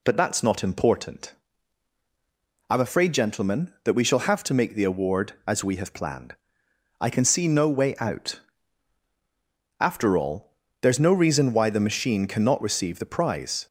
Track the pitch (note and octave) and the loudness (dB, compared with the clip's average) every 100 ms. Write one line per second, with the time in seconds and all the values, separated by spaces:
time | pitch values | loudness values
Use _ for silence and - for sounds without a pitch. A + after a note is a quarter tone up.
0 | - A2 F3+ - A#2 G2+ F#2+ - A#2+ G2+ | 0 0 0 0 0 0 -2 2 2 2
1 | - - - _ _ _ _ _ _ _ | -4 -14 -18 _ _ _ _ _ _ _
2 | _ _ _ _ _ _ _ B2 A#2+ F3 | _ _ _ _ _ _ _ 0 2 2
3 | F3+ C#3+ G#2+ - G2 G#2+ F3 _ - A2+ | 2 2 -2 -2 -2 -2 -4 _ 0 2
4 | A#2+ B2+ - G3+ - C3 A2+ G#2+ G2 F#2 | 2 2 2 -2 0 0 0 0 0 0
5 | F#2+ F#2+ F#2 - - G#2 G2 F#2 F#2+ - | 0 0 -2 -6 -4 -2 -2 -4 -6 -8
6 | E2 C2 B1 - _ _ _ _ _ _ | -8 -8 -16 -20 _ _ _ _ _ _
7 | A#2 C3 B2 - F3 D3+ D#3 C3+ C3+ C3 | -2 0 0 2 2 2 2 2 0 0
8 | A2+ D#2 - - _ _ _ _ _ _ | -6 -4 -10 -12 _ _ _ _ _ _
9 | _ _ _ _ _ _ _ _ F3+ - | _ _ _ _ _ _ _ _ -4 0
10 | A2 F2+ C#2+ E2+ _ _ _ _ B2 B2+ | 0 0 -2 -8 _ _ _ _ 0 4
11 | D#3+ E3+ E3 D3 C3+ A2 A2 G#2+ G#2 - | 2 4 4 4 2 2 2 2 0 -2
12 | C3+ G#2 G2 A2 A2 C#3 G#2+ - F2+ E2 | -2 0 0 0 2 2 -2 -4 -4 -6
13 | - - E3 D2+ B1+ - - | -8 -4 -2 -4 -6 -10 -8